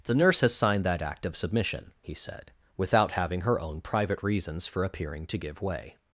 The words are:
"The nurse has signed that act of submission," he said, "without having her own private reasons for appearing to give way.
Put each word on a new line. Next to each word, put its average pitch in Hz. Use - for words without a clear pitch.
"The 117
nurse 170
has 123
signed 101
that 87
act 76
of 85
submission," -
he -
said, -
"without 104
having 90
her 117
own 78
private 101
reasons 92
for 92
appearing 78
to -
give 76
way. 90